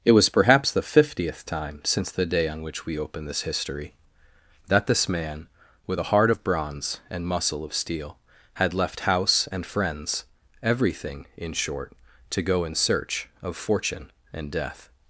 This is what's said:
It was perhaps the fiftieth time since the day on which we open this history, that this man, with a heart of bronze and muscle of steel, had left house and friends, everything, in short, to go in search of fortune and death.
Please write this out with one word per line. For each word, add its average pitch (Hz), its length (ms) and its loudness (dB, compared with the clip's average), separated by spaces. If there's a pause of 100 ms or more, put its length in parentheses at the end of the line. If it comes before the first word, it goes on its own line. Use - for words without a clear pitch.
It 117 100 8
was 107 160 8
perhaps 120 420 6
the 95 100 0
fiftieth - 640 2
time 76 380 -6
since - 280 -4
the 92 140 0
day 82 220 0
on 78 160 -6
which 80 220 -8
we 80 120 -4
open 76 280 -6
this 71 160 -4
history, 76 520 -6 (720)
that - 200 4
this - 200 2
man, 80 400 -4 (380)
with 90 160 -2
a 90 60 -2
heart 107 260 6
of 113 160 2
bronze 76 560 -2 (100)
and 85 160 -4
muscle 85 380 -2
of 76 80 -10
steel, 76 460 -6 (360)
had 90 200 2
left 90 260 0
house - 520 2
and 95 120 -4
friends, 76 600 -4 (380)
everything, 87 640 -2 (120)
in 82 160 -8
short, 71 400 -6 (360)
to 98 120 -2
go 90 220 0
in 80 100 -6
search - 560 -2 (120)
of 87 140 -6
fortune - 540 -2 (240)
and 78 160 -6
death. 73 400 -6 (200)